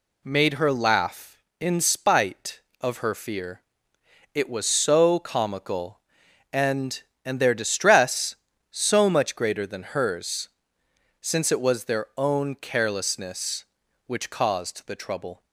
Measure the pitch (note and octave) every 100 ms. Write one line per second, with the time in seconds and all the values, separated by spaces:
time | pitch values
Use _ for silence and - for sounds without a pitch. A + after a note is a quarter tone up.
0 | _ _ C3+ C#3+ D3+ C#3 D#3 B2+ A2+ G#2+
1 | F2 - - _ _ _ F3 F3 - -
2 | - E3 G2 - - - _ _ B2+ A#2
3 | A#2 G2+ - G2+ F2+ F#2 _ _ _ _
4 | _ _ _ - C3 A#2 - - - D3+
5 | E3+ F3 - C3 G#2+ G2 - F#2+ F2 _
6 | _ _ _ _ _ C3+ C#3 C3+ C3 -
7 | _ _ C3 C3 B2+ A2+ A2 - F#3+ G3+
8 | B2+ - - - _ _ _ - - G#3
9 | G3+ D#3+ D#3 - A2+ G#2 G2 G2 F#2 D3
10 | A#2 F2 - - - _ _ _ _ _
11 | _ _ - E3 D#3+ D3 B2+ A#2+ - A2
12 | - - C#3 C#3+ C#3+ C3 - B2 A2 G2+
13 | - - F#2 - - - _ _ _ _
14 | - A#2+ - - A#2 F#2 F2+ - - G2+
15 | - F#2+ F2+ F2+ _